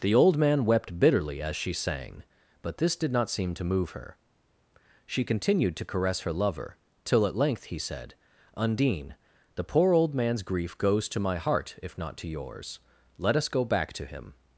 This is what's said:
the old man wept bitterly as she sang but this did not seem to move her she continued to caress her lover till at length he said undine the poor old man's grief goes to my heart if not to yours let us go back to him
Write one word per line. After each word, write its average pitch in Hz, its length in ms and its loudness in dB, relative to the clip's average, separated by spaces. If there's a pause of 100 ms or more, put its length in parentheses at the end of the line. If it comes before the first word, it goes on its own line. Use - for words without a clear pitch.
the 127 140 2
old 160 200 6
man 147 300 2
wept 104 340 0
bitterly 78 440 2
as 78 120 -4
she - 180 -6
sang 65 500 -6 (380)
but - 160 -8
this 165 180 0
did 151 160 -2
not 120 180 2
seem 90 260 -2
to 90 100 -6
move 92 260 0
her - 260 -14 (880)
she - 200 -2
continued 113 520 2
to 87 80 -6
caress 92 360 0
her 85 120 -2
lover 87 440 -2 (260)
till 107 240 4
at 87 80 -4
length 131 300 -2
he - 140 -6
said - 360 -10 (400)
undine 113 640 0 (380)
the - 100 -4
poor 180 260 4
old 165 240 4
man's 117 260 0
grief 87 360 -4
goes 101 320 2
to - 100 -4
my 95 180 0
heart 101 460 -2
if - 140 -10
not 82 220 -8
to 85 100 -8
yours 65 500 -10 (380)
let 101 180 2
us 151 140 0
go 127 160 0
back 98 280 0
to - 120 -8
him 67 300 -12 (240)